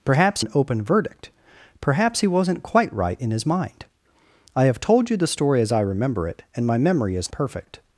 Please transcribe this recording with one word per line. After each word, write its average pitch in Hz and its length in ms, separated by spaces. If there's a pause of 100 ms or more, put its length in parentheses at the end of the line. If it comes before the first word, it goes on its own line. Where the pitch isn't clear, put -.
Perhaps 175 380
an - 140
open 127 280
verdict. - 480 (500)
Perhaps 208 400
he 202 80
wasn't 180 340
quite 220 320
right 90 260
in 117 120
his 110 140
mind. 165 400 (680)
I 131 100
have 127 140
told 240 300
you 220 80
the 170 100
story 143 340
as 107 100
I 113 80
remember 101 480
it - 140 (140)
and 120 100
my 117 120
memory 127 380
is 90 160
perfect. - 480 (180)